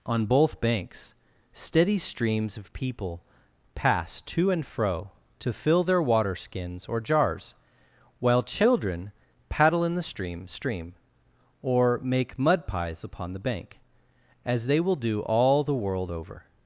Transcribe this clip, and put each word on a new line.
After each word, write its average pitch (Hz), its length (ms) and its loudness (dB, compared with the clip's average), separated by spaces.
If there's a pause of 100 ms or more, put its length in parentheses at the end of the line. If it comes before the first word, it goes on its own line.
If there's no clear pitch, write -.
On 113 200 0
both 135 340 2
banks - 540 -2 (400)
steady 175 440 2
streams 110 600 -2
of 101 160 -16
people 101 480 -6 (540)
pass 95 460 0
to 180 280 0
and 170 160 0
fro 95 460 -2 (260)
to 123 160 -4
fill 170 300 2
their 180 180 2
water 110 340 2
skins 90 520 -8
or 117 140 -2
jars, 117 540 0 (640)
while 123 220 4
children 113 680 0 (380)
paddle 160 340 4
in 170 120 0
the 175 80 -2
stream 90 440 -6
stream 90 480 -8 (680)
or 123 400 2
make 127 380 -2
mud 160 260 2
pies 85 380 -4
upon 92 300 -8
the 95 60 -8
bank 107 400 -6 (640)
as 120 220 -2
they 143 140 2
will 180 160 2
do 113 260 0
all 131 420 4
the 139 120 0
world 95 340 -2
over. 85 340 -8 (220)